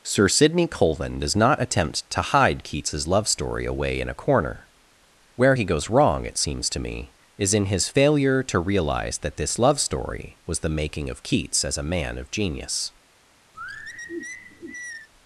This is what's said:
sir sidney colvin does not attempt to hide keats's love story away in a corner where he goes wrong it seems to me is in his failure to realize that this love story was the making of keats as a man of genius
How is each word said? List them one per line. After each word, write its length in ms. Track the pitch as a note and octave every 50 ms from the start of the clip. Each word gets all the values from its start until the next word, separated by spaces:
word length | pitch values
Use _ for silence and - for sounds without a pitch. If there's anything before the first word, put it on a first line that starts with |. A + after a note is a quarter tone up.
| _
sir 240 | - - - G2+
sidney 380 | F2+ - - D3 D#3 E3 F3 E3+
colvin 520 | D#3+ - - - E2 D2+ - D2 B1+ B1+ C2+
does 160 | C#2+ D2 -
not 260 | G2+ A2 C3 D3 -
attempt 480 | B2 - - - E2+ C#2+ - - - _
to 140 | - G2 -
hide 400 | - - C#3+ C3 G2+ D2+ C2+ -
keats's 440 | - - D2 - - - D2+ D2
love 200 | D#2+ F2+ G#2 A2
story 400 | - - - D2 B1 A#1 A#1 B1
away 320 | A#1+ C2 C#2 C#2+ C2+ C2 C2
in 100 | B1 B1
a 60 | B1
corner 520 | - - - C#3 A#2 D#2+ B1 A1 - - _ _ _ _ _ _ _ _ _ _ _ _ _ _
where 180 | - B2 C3+
he 140 | C3+ B2+ G#2
goes 240 | F#2 E2+ D2 - -
wrong 360 | G#2+ C3+ D3 A2+ D2+ C2+ A#1+
it 120 | A1+ -
seems 320 | - - - C#2 B1 A#1 -
to 100 | - -
me 320 | B1 A#1+ A1+ A1+ - - _ _ _ _ _
is 160 | - G#2 G2 A2
in 120 | G#2 G2+
his 240 | F#2+ G#2 F2 -
failure 560 | - - C#3 C#3 D3 D3+ D3 C3+ C3+ C3 C3 C3
to 160 | - - F#2+
realize 580 | E2 F#2+ G2+ F#2+ D#2+ C#2+ C2 A#1+ A1 A1+ - -
that 180 | - D#2+ -
this 200 | - D#2 - -
love 220 | - A2+ C#3 D3+ C#3
story 580 | - - - C2 - - A1+ - - - - _ _
was 140 | - E2 -
the 100 | - D#2+
making 400 | D#2 D2+ D2+ D2+ - - D2 C2
of 140 | A#1 - -
keats 420 | - D3 G#2 C#2 - - - -
as 140 | C#2 C2+ D2+
a 100 | C#2+ D2+
man 300 | F2+ F2 C#2+ A#1+ A#1 B1+
of 100 | B1 -
genius 600 | - - - - - - - - - - - - _ _ _ _ _ _ _ _ _ _ _ _ _ C6+ - - G#5+ A5 A#5 A5+ A#5+ A#5+ A#5 - E4+ - - B5 B5+ B5+ B5+ B5 B5 - - - B5 A#5+ A#5+ - A5+ A5 A5 _ _ _ _